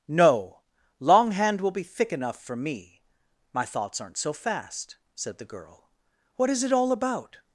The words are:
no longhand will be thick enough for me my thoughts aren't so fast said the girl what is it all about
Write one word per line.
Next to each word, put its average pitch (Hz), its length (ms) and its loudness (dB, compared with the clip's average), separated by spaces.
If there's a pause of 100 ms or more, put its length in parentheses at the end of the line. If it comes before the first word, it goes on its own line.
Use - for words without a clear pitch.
no 147 540 4 (380)
longhand 208 640 4
will 190 100 0
be 185 120 -8
thick - 300 -4
enough 127 300 -6
for 123 140 -8
me 123 460 -8 (500)
my 123 120 -2
thoughts 104 360 -6
aren't 95 160 -12
so 151 160 -4
fast - 640 -8 (180)
said - 240 -10
the 117 60 -14
girl 85 460 -18 (460)
what 254 140 0
is 254 120 -2
it 262 100 0
all 254 200 2
about 240 460 -4 (180)